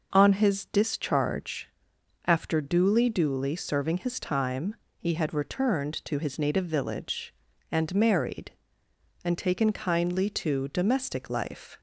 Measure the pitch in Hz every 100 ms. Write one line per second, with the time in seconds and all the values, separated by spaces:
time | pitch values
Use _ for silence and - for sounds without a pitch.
0 | _ 196 202 196 208 196 - 196 220 -
1 | - 143 123 - - - - _ _ _
2 | _ _ - 170 - 160 139 175 190 220
3 | 247 220 151 135 139 170 - 143 143 180
4 | 254 - - 139 127 127 175 - _ _
5 | 170 160 156 151 147 - 262 165 143 -
6 | - 143 151 - 147 190 180 156 117 110
7 | - - - _ _ _ _ 160 160 190
8 | 226 180 117 - - _ _ _ _ _
9 | _ _ 175 175 185 180 220 - - 170
10 | 175 180 202 - 156 135 139 - 190 262
11 | - 131 - 120 - - - -